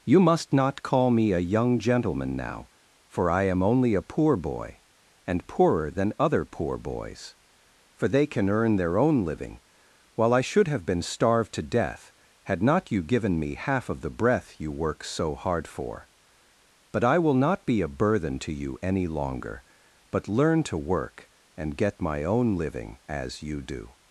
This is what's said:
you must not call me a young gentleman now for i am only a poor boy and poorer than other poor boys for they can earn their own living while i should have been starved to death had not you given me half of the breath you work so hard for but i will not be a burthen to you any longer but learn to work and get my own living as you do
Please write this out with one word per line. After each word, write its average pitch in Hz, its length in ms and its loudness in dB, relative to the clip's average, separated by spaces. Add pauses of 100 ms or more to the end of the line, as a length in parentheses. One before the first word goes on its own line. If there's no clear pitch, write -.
you 143 160 6
must 165 320 4
not 135 320 2
call 127 280 2
me 113 200 4
a 90 160 2
young 117 300 2
gentleman 98 580 0
now 60 340 -8 (380)
for 90 220 0
i 92 140 2
am 92 180 2
only 120 320 2
a 92 80 0
poor 156 340 2
boy 65 440 -8 (480)
and 90 180 -2
poorer 92 460 2
than 98 260 -2
other 135 260 0
poor 69 340 -6
boys 58 580 -10 (580)
for - 140 -2
they 135 180 4
can 107 240 0
earn 110 280 2
their 87 200 2
own 135 260 4
living 65 380 -6 (540)
while 113 180 4
i 127 80 4
should 202 260 2
have 127 200 -4
been 87 160 0
starved 117 500 0
to 92 100 -6
death 73 480 -4 (340)
had 92 180 -2
not 156 280 2
you 98 120 0
given 101 360 0
me 73 140 -4
half - 360 -4
of 69 120 -6
the 78 80 -6
breath 107 500 -2
you 78 120 -6
work 76 320 -4
so 78 320 -4
hard 85 320 -4
for - 420 -10 (840)
but 110 120 0
i 135 160 4
will 156 160 4
not 147 320 0
be 113 140 2
a 80 60 0
burthen 78 520 0
to 82 140 -6
you 71 280 -8
any 95 240 0
longer 65 580 -6 (480)
but 98 180 -4
learn 151 340 2
to 98 140 -4
work 76 520 -4 (280)
and 78 200 -6
get 101 240 -2
my 76 220 -2
own 110 320 2
living 64 460 -6 (100)
as 65 320 -6
you 76 220 -8
do 62 340 -12 (140)